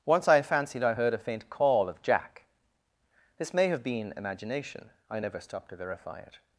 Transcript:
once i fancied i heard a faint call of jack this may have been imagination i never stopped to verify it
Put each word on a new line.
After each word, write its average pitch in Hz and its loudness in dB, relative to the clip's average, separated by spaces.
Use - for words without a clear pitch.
once 170 4
i 151 8
fancied 143 -2
i 113 2
heard 117 2
a 110 -4
faint 110 -8
call 123 2
of 87 -10
jack - 0
this - -8
may 185 4
have 156 -2
been 113 -4
imagination 104 -8
i 110 -6
never 101 -6
stopped - -12
to 92 -16
verify 90 -10
it - -20